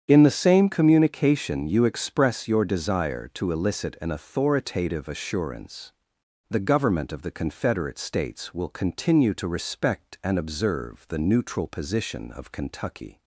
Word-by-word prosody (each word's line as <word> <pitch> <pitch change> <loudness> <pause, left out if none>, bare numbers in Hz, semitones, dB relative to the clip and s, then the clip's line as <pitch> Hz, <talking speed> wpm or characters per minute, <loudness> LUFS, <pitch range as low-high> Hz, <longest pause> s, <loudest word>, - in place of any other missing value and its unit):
In 145 +1 +10
the 145 - +8
same 190 +5 +6
communication 155 - +4
you 115 +8 +4
express 125 +2 0
your 110 -1 +3
desire 90 -8 -2
to 90 - -2
elicit 90 +6 -2
'an 85 +1 -4
authoritative 90 - -2
assurance - - -7 0.6
the - - 0
Government 100 - +1
of - - -9
the - - -7
Confederate - - -2
States - - -5
will 90 +1 -4
continue 120 - +2
to 95 - -5
respect 85 -1 -3
and 95 0 -1
observe 75 -7 -4
the 80 - -6
neutral 105 +10 0
position 95 - -5
of - - -15
Kentucky.' 70 -2 -9
100 Hz, 135 wpm, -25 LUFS, -, 0.6 s, In